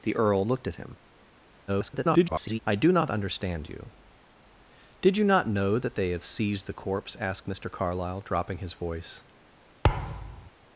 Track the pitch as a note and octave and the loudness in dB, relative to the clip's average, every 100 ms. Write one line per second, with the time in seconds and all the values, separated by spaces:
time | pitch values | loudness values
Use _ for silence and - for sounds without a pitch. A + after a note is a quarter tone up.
0 | A2+ - G#2+ G2 G#2 B2+ - - - - | 0 2 4 4 2 0 -2 -8 -14 -16
1 | - - - - - - - G3+ - - | -20 -20 -20 -20 -20 -18 -2 -2 -2 -2
2 | E3+ E3 F3 F2+ - A2+ - G#2 D3+ F3+ | 4 4 4 -2 -2 -2 0 4 4 4
3 | D#3 G#2+ G2 - F#2 E2 - - - - | 2 -2 -2 -4 -4 -4 -6 -12 -14 -20
4 | - - - - - - - - - - | -20 -20 -20 -20 -20 -20 -20 -20 -20 2
5 | F#3+ G3 G#3 F#3+ A2+ G2+ G2 A2+ B2+ - | 4 6 4 4 4 2 4 2 0 0
6 | F#2 F2 - - G#2 G2+ - - G2+ G2 | 0 -2 -4 0 0 0 -4 -8 -4 -4
7 | - - G2+ F#2+ - F#2+ - - F2+ F2+ | -4 -6 -4 -4 -6 -8 -8 -4 -2 -2
8 | F2+ F#2 - F2 - F2+ F#2 - E2+ E2 | -4 -6 -2 -2 -2 -6 -8 -6 -6 -6
9 | - - - - - - - - - - | -8 -14 -18 -20 -20 -20 -20 0 2 2
10 | - - - - - _ - | -8 -10 -12 -16 -20 _ -20